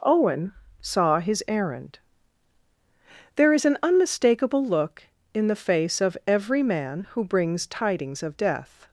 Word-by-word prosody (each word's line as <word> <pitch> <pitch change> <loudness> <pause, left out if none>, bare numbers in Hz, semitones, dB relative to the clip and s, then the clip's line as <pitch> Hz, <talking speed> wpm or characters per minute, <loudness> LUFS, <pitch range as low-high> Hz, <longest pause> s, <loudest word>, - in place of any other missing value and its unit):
Owen 210 - +2 0.3
saw 165 -4 +2
his 210 +4 -2
errand. 210 -2 -4 1.4
There 300 +1 +6
is 300 0 +2
an 285 -2 +4
unmistakable 275 -6 +3
look 155 - -2 0.3
in 215 0 0
the 215 - +1
face 175 -4 0
of 190 -2 0
every 205 +8 +2
man 170 - -3
who 235 - -3
brings 175 -3 -1
tidings 170 -10 -4
of 155 -2 -7
death. 200 -7 -4
200 Hz, 135 wpm, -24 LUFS, 170-255 Hz, 1.4 s, There